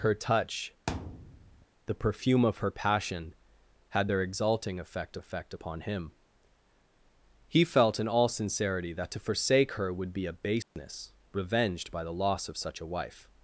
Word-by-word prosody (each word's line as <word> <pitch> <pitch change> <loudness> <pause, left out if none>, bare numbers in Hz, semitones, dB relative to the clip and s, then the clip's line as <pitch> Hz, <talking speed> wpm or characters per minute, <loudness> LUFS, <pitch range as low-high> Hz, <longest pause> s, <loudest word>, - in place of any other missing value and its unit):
Her 110 -1 +4
touch, 110 -1 0 1.1
the - - -2
perfume 130 -1 +3
of 110 -3 +2
her 100 - -1
passion, 95 -6 -1 0.5
had 100 +1 +2
their 95 -2 +2
exalting 100 0 0
effect 85 - -8
effect - - -9
upon 80 0 -8
him. 90 -5 -5 1.4
He 165 +2 +7
felt 115 -10 +5
in 110 - 0
all 120 +1 +5
sincerity 100 -6 -1
that 90 +1 -6
to - - -5
forsake 130 +6 +4
her 95 -3 -2
would 90 0 -5
be 95 -1 -3
a 85 - -5
baseness, 105 +5 -5 0.2
revenged 100 -1 0
by 85 -1 -5
the 85 - -7
loss 95 +2 0
of - - -9
such - - -5
a - - -10
wife. - - -7
100 Hz, 155 wpm, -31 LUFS, 90-110 Hz, 1.4 s, He